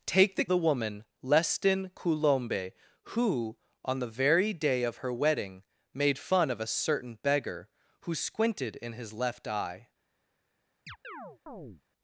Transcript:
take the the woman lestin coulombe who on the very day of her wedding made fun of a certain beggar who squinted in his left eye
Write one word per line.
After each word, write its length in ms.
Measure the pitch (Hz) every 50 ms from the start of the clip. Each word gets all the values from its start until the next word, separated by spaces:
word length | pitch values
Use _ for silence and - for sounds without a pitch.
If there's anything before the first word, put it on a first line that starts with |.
| _
take 300 | - - 190 185 190 -
the 100 | - - -
the 80 | 185
woman 480 | 180 165 160 143 123 113 107 104 104 107 _ _ _
lestin 680 | - 131 143 160 170 - - - - 196 190 190 190 185 _
coulombe 760 | - - 175 160 156 147 147 139 131 123 113 107 98 92 92 _ _ _ _ _ _
who 540 | _ - - 226 247 226 156 123 113 110 113 _ _ _ _ _ -
on 140 | - 131 135
the 100 | 123 117
very 440 | 110 117 131 143 160 180 202 220
day 300 | 202 151 160 143 131 123
of 160 | 120 120 113 -
her 140 | - 127
wedding 500 | 123 120 139 156 151 123 104 95 95 92 _ _ _ _ _ _ _
made 240 | 135 143 143 135 -
fun 320 | - - 185 185 165 139
of 100 | 120 101
a 60 | 110
certain 480 | - - - - - 151 113 - 123 117 -
beggar 460 | - 139 143 147 - 107 90 85 90 _ _ _ _ _ _ _
who 140 | - 170 165
squinted 600 | - - - _ - 220 233 214 - 135 110 95
in 160 | - - 120
his 200 | 113 113 120 104
left 340 | 110 107 123 123 120 - -
eye 420 | 127 107 104 95 87 90 101 113 _ _ _ _ _ _ _ _ _ _ _ _ _ _ _ _ _ _ _ _ - - _ _ - - - 679 539 415 320 _ 311 247 202 156 120 92 73 _ _ _ _